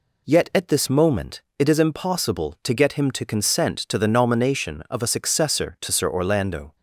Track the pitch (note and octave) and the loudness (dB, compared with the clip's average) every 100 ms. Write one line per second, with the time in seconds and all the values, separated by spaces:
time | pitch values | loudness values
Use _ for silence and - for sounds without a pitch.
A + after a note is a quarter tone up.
0 | _ _ - E3 - G3+ - D3 - C3+ | _ _ 2 2 4 -2 0 0 2 4
1 | E3 A2 C2 - _ - C#3+ D#3 D#3+ D3 | 4 2 -4 -14 _ 0 2 4 2 0
2 | F#3 F3+ - G2+ D2+ - - A#2+ C#3+ - | -4 -2 -2 -4 -6 -6 -4 2 2 2
3 | C#3+ - A#2 A2 - - C#3 - - A2+ | -2 -2 -4 -2 0 0 -2 -4 -4 0
4 | G#2+ A#2 A#2+ A#2 B2+ C3+ - D2+ - B2 | 2 4 2 2 2 0 -6 -10 -10 -6
5 | A#2 A2+ - - D3+ - - - - - | -4 -4 -2 -2 0 -2 -4 -6 -4 -2
6 | F2 F2+ F2+ G#2 G2 D#2+ D2 _ | 0 0 0 0 -2 -6 -12 _